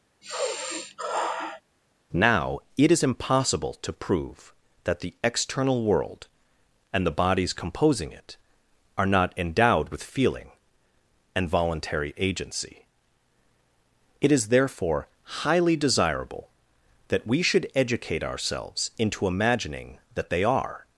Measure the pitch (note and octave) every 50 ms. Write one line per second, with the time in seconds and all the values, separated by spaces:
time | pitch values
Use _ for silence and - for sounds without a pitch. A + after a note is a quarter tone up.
0 | _ _ _ _ - - - - - - - - - - D#4+ - - - - -
1 | - - - - - - - - - - - - _ _ _ _ _ _ _ _
2 | _ _ - E2+ G#2 A#2 A#2 F2+ C#2 C2 C#2 - _ _ _ - C#3 E3 E3+ -
3 | - C3 A#2+ - - - C3 C3 C3+ - - E2 D2+ C2 - _ - - - _
4 | - - G#2 D#2+ C#2 B1+ C2 - - - _ _ _ _ _ _ _ - E2+ -
5 | - F2 _ _ - A#2 - - - - - C3+ C3 C3+ C3 B2 A2+ G#2+ F#2+ D2+
6 | A#1 - F#2 _ - _ _ _ _ _ _ _ _ _ _ _ _ _ - G2
7 | F#2 E2+ D#2 - F2+ F#2 F#2+ F#2 F#2 E2 - - - F2 - - D3 D#3 C#3 G#2+
8 | D#2+ C2 - - _ - - _ _ _ _ _ _ _ _ _ _ _ _ -
9 | G2 G2 G2 F#2+ F2+ F#2 - - F2 E2+ D#2+ A2+ A#2 A#2+ G#2 D#2+ D#2+ - D2+ D2
10 | - - - C#3 B2+ G2 C#2 A#1+ - - - _ _ _ _ _ _ _ _ _
11 | _ _ _ _ _ _ _ F#2 F#2 D#2+ E2+ F2 E2+ E2+ E2 D#2 - - - D#2
12 | D2 D2 - - F#2+ F#2+ F#2 - - - - - - - - - - _ _ _
13 | _ _ _ _ _ _ _ _ _ _ _ _ _ _ _ _ _ _ _ _
14 | _ _ _ _ - C#3+ D3 C3+ G#2+ G2+ A#2+ B2+ C3+ C3+ - - F#2+ E2 D#2 C#2+
15 | - _ _ _ _ - - - - D3 E3 F3+ F3 E3+ E3 D3 D3 C3 G#2+ G#2+
16 | F2+ E2 D2 C2+ C2 - - - - _ _ _ _ _ _ _ _ _ _ _
17 | _ _ G2+ F#2 - G#2 A#2+ E3 F3+ - - F#3 D3+ - - C3+ C3 A#2+ A#2+ A2
18 | - - F2 D2+ D2 C2 B1+ C2+ - - - C2 G#1+ G1+ - - - - _ -
19 | A2+ G#2+ - - G#2+ F#2 F2+ F#2+ G#2+ A#2 B2 A2+ - D#2+ C#2+ B1+ B1+ B1 C2+ -
20 | _ _ - E2+ - _ - F2 F#2+ A2+ C3+ A#2 - - - - - _ _